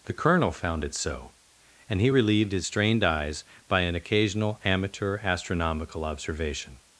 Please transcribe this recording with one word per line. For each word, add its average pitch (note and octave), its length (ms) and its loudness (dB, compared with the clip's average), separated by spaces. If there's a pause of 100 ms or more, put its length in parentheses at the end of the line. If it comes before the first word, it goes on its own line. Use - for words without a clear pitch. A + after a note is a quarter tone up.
The A2+ 80 -6
colonel D3+ 380 2
found E2 320 -4
it C#2+ 120 -6
so, - 380 -8 (540)
and F#2+ 140 0
he A#2+ 80 4
relieved G#2+ 460 4
his F2 140 -4
strained G#2+ 380 2
eyes D#2 440 0 (240)
by F#2 120 4
an E2+ 140 0
occasional G#2+ 680 0
amateur G2 540 0
astronomical E2 840 -2
observation. D2+ 760 -6 (200)